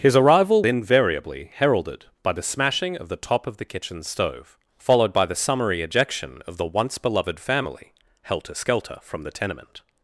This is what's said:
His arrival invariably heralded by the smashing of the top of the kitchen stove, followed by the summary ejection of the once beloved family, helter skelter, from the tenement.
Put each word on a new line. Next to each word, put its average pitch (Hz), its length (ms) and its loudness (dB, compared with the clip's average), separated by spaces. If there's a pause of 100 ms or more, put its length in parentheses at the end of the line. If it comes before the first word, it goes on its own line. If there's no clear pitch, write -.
His 131 140 6
arrival 185 480 6
invariably 98 880 0
heralded 98 540 0 (160)
by 92 100 0
the 87 80 -4
smashing 139 560 -2
of 85 140 -12
the 87 80 -6
top - 280 -2
of 113 120 -10
the - 80 -10
kitchen 87 360 -10
stove, 76 540 -6 (220)
followed 117 340 4
by 95 140 4
the 107 80 -6
summary 113 480 -2
ejection 82 640 -2
of 87 100 -12
the 87 80 -2
once 101 320 -2
beloved 107 420 -2
family, 131 540 -6 (300)
helter - 320 -6
skelter, - 480 -4
from - 220 -12
the - 60 -10
tenement. 87 520 -10 (200)